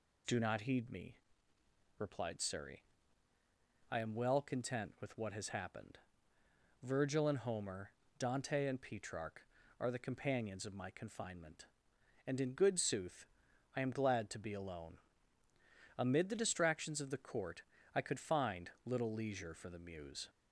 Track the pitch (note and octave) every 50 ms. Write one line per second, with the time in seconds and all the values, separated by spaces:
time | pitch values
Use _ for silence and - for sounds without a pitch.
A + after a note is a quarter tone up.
0 | _ _ _ _ _ - B2 A#2 A2+ A2 A2 A2 G#2+ C3 C3 B2+ A2+ B2 A2+ F2+
1 | F2 F2 E2+ - _ _ - _ _ _ _ _ _ _ _ _ _ _ _ _
2 | G#2+ F#2+ - - F2+ E2 F2+ - - - - D#2+ C#2+ C2+ C#2 - _ _ _ _
3 | _ _ _ _ _ _ _ _ _ _ _ _ _ _ _ _ - - B2+ A#2
4 | A2+ A2 G#2+ A#2 B2 B2 C3 C#3+ C3+ - C#3+ B2+ A#2+ - C3 A#2 G2+ G2+ - -
5 | - - - - A2 G#2 G2+ G#2+ G2 - - G#2+ F#2 F2 - G#1+ G1+ - - -
6 | - _ _ _ _ _ _ _ _ _ _ _ _ _ _ _ - B2 C3 C#3
7 | D3 C#3 C#3+ D#3 D3+ D3+ C#3+ B2+ G#2+ B2 A2+ G#2+ G2+ G2 F#2 F#2+ G2+ - _ _
8 | _ _ _ _ C3 A#2+ B2+ C3+ B2+ - D3 C#3+ C#3+ C#3 C3 B2+ - - G#2+ G2+
9 | - - - E2+ D#2+ D2+ _ - - _ _ - - - - _ - B2 B2 B2
10 | - - B2 - - C#3+ C3+ B2 A2+ G2+ F#2+ F#2+ F#2 G#2+ F#2+ G2+ F#2 F#2+ - -
11 | A#2 G#2 - - G2+ F#2 F2+ F2 D#2+ D#2 D#2+ - - - _ _ _ _ _ _
12 | _ _ _ - _ - C3 C3 C3+ B2+ B2+ C3+ F#3 G3 F#3+ F3 - - - G#2+
13 | F2+ F2 - - - _ _ _ _ _ _ _ _ _ - C#3 C3 C3 A#2+ C#3
14 | C3+ C3 B2+ A#2 A2 - - A2+ G2 A2 G2+ G2 G2 F#2+ F2+ E2+ E2 E2 - -
15 | _ _ _ _ _ _ _ _ _ _ _ _ - - - - - - - -
16 | A#2+ B2+ B2+ D3+ F#3 F#3+ A#3 G#3+ A#3 G3+ - - E3+ E3 D#3 - - D#3+ D3+ D3
17 | C#3+ C3+ C#3 - - - - A#2 F#2+ E2+ E2 - - _ - - - - - C3+
18 | C3 - C#3 B2 - - D#3+ D3+ C3 A2 F#2+ F2+ F2+ - - _ _ A#2+ B2 B2
19 | A#2+ A2 A2 A2 A2 G#2+ G2+ F#2 - E2 D#2+ - - F2+ F2 E2+ E2+ F2 E2 D#2
20 | D2 C#2 C2 - - - _ _ _ _